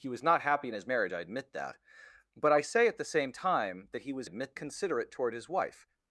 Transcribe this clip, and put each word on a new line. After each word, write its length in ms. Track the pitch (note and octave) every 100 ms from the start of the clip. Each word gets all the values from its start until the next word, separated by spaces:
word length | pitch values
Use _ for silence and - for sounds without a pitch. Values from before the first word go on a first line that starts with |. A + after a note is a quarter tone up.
He 80 | C3+
was 140 | A#2
not 180 | D3 E3
happy 260 | C#3+ C#3+ B2+
in 60 |
his 140 | G#2+ F#2+
marriage 260 | B2+ F#2+
I 80 | F2
admit 320 | E2+ A#2+ C3+
that. 260 | - C#2 - _ - - - _ -
But 160 | D3+
I 80 | D3
say 260 | D3 A3+ A#3
at 100 | -
the 80 |
same 280 | D3 D#3 C3+
time 560 | - F#3 D#3+ G2+ F#2 F#2+
that 120 | B2
he 100 | C3+
was 160 | C3+
admit 320 | G#2 F#2+ C3+
considerate 580 | - D3+ - G3 B2 A2
toward 220 | - B2
his 160 | A#2 A2
wife. 360 | F3+ - - _ _ _